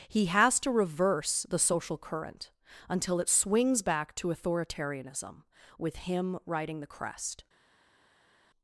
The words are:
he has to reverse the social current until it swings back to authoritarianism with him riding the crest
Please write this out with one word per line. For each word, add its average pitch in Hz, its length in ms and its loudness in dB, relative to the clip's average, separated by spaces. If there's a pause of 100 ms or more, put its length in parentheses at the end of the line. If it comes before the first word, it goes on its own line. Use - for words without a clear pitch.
he 214 200 2
has 208 340 6
to 277 100 0
reverse 180 760 2
the 175 100 0
social 165 380 2
current - 540 -10 (360)
until 180 320 0
it 180 100 0
swings 240 520 4
back 156 340 -2
to - 140 -4
authoritarianism 147 1120 -4 (340)
with 165 180 -2
him 180 500 -2
riding 160 340 -4
the 143 80 -10
crest - 560 -10 (1200)